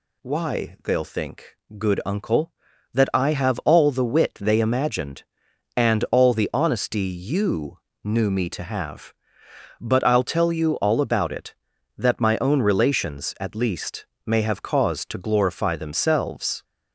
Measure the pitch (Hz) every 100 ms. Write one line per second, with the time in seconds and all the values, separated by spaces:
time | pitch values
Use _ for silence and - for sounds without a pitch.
0 | _ _ 127 151 165 101 82 92 - 87
1 | 78 - 76 - - _ _ 107 107 101
2 | - 101 - 120 165 _ _ _ _ 123
3 | 135 127 139 143 131 120 - 170 147 131
4 | 123 143 143 - 101 110 110 123 147 -
5 | 71 67 _ _ _ _ _ - 117 110
6 | 110 127 127 110 104 127 160 117 - 107
7 | 95 87 95 170 208 90 73 87 _ _
8 | 107 113 107 98 87 - 87 98 76 78
9 | - _ _ _ - - - - 117 127
10 | - 123 127 170 170 165 160 147 104 120
11 | 123 110 82 87 - _ _ _ _ -
12 | 120 - 113 110 131 147 104 98 127 -
13 | 82 71 - - 95 110 120 85 - -
14 | - _ - 113 110 104 - 143 104 76
15 | - 95 101 107 95 - 98 80 78 76
16 | 160 151 76 73 - - _ _ _